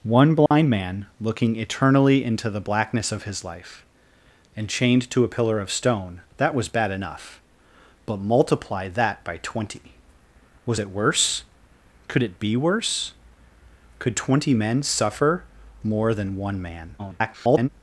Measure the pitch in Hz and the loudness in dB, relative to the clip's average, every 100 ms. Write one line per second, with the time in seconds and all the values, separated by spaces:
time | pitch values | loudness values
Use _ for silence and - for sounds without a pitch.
0 | 110 120 147 156 147 147 156 104 90 95 | 4 6 6 6 6 6 4 2 -2 -8
1 | 101 _ 110 110 117 110 107 - 135 139 | -10 _ -6 0 0 0 -6 0 4 6
2 | 139 135 120 110 113 101 98 104 107 117 | 6 4 2 -2 -4 -6 -2 0 0 -2
3 | - 104 - 98 90 87 - - _ _ | -2 -6 -6 -10 -10 -14 -18 -20 _ _
4 | _ _ _ _ _ - 107 - 123 123 | _ _ _ _ _ -10 -6 0 4 4
5 | 123 131 117 - 113 107 95 - 123 110 | 2 0 0 0 0 0 -4 -2 0 0
6 | 92 87 - - 147 139 110 117 104 95 | -6 -16 -20 -2 0 0 -2 -2 -2 -4
7 | 92 - - - _ _ _ _ _ _ | -8 -12 -18 -20 _ _ _ _ _ _
8 | - 101 101 120 131 147 - 98 95 92 | -8 -6 2 2 4 0 -2 -6 -4 0
9 | 110 - - 85 - 113 107 - - - | 0 -2 -10 -10 -8 -6 -6 -10 -18 -20
10 | _ _ _ _ _ _ - 110 101 95 | _ _ _ _ _ _ -4 -2 -2 0
11 | 113 - - - - _ _ _ _ _ | 0 2 -2 -4 -12 _ _ _ _ _
12 | - 120 117 90 107 117 160 214 - - | -2 0 0 -2 -2 0 0 -2 -4 -6
13 | - - - _ - _ - - - - | -8 -14 -20 _ -20 _ -20 -20 -20 -6
14 | 127 104 - 135 151 120 107 123 147 - | -4 -4 2 2 4 2 2 0 -2 -2
15 | 107 - 147 175 - - - - 110 107 | -2 2 0 0 -6 -20 -20 -8 -4 0
16 | 110 107 98 95 98 98 87 85 82 - | 0 0 -4 -4 -4 -6 -8 -12 -16 -14
17 | 98 90 110 - 117 135 131 - | -14 -6 -6 -2 2 2 2 -4